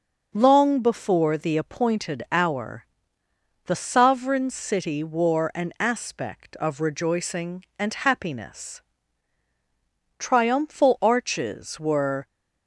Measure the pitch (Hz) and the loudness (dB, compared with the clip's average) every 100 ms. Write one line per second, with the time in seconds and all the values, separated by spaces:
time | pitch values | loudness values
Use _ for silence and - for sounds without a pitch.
0 | _ _ _ 208 254 277 285 277 233 226 | _ _ _ 4 6 8 6 2 0 0
1 | - 175 156 156 170 156 - - 240 214 | 0 2 2 0 0 -2 -2 -2 0 0
2 | - 131 - 170 175 135 110 113 _ _ | -4 -8 -2 0 0 -2 -8 -12 _ _
3 | _ _ _ _ _ _ - 175 - 254 | _ _ _ _ _ _ -6 -4 2 6
4 | 254 262 254 269 262 - - 196 165 147 | 6 4 -2 -2 -2 -8 -4 -4 -2 -6
5 | 160 156 170 160 160 - 170 - 214 233 | -4 0 2 2 -2 -4 -8 -4 -4 -4
6 | - - 120 - - - 156 139 160 143 | -8 -8 -10 -10 -20 -6 -6 -2 -4 -2
7 | 165 175 - 175 175 180 _ - 208 - | -2 -2 -4 -6 -8 -10 _ -6 -6 -2
8 | 269 254 180 123 98 - - - _ _ | -2 0 -4 -8 -12 -14 -16 -18 _ _
9 | _ _ _ _ _ _ _ _ _ _ | _ _ _ _ _ _ _ _ _ _
10 | _ _ - 247 233 262 302 - 269 - | _ _ 0 2 4 0 -2 2 4 4
11 | 214 247 - - 117 - - - 156 147 | 2 2 -2 -4 -4 -6 -12 -6 -2 0
12 | 139 135 - _ _ _ | 0 -4 -8 _ _ _